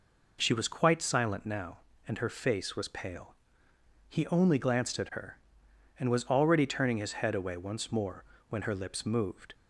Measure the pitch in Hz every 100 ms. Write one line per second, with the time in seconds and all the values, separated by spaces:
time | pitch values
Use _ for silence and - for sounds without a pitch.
0 | _ _ _ - - 117 - - 165 165
1 | - 131 117 98 107 104 90 - _ -
2 | - 117 113 - 135 101 - - - -
3 | 95 87 - _ _ _ _ _ _ _
4 | - - 160 175 185 139 131 123 120 -
5 | 98 - - - _ - - _ _ -
6 | 127 120 - 131 151 165 135 - 127 113
7 | 104 - 113 101 92 87 95 110 - 113
8 | 98 - - - _ 110 104 98 92 -
9 | 107 117 95 - - -